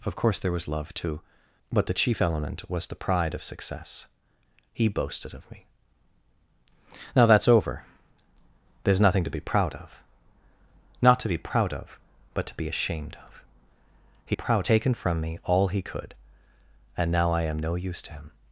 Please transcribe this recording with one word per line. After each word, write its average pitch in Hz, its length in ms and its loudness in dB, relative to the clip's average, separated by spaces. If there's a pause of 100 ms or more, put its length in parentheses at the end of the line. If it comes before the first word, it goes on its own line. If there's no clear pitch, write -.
Of 104 100 -4
course - 240 0
there 92 120 -2
was 87 160 -4
love 76 260 -6
too, 76 280 -6 (500)
but 110 140 2
the - 80 -4
chief - 280 0
element 78 480 -2
was 87 180 -2
the - 80 -8
pride 87 380 -2
of - 100 -8
success. - 640 -8 (680)
He 113 140 0
boasted 76 460 -4
of - 180 -16
me. - 140 -18 (1500)
Now 123 100 8
that's 107 220 8
over. 87 360 4 (1000)
There's 98 180 4
nothing 95 220 6
to 80 60 -4
be 78 100 -6
proud 85 360 0
of. - 260 -18 (1000)
Not 123 180 6
to 110 100 -4
be 90 80 0
proud 104 360 -2
of, - 260 -12 (340)
but 92 140 -4
to - 100 -12
be 78 100 -4
ashamed 78 480 -6 (100)
of. - 180 -20 (840)
He - 120 -2
proud 107 360 0
taken 113 300 2
from 85 280 -2
me 82 240 -4
all 92 240 2
he 95 120 -2
could, - 340 -10 (840)
and 85 140 0
now 85 200 2
I 85 120 2
am 78 160 -2
no 82 160 -2
use 90 280 -4
to - 100 -10
him. 73 200 -14 (180)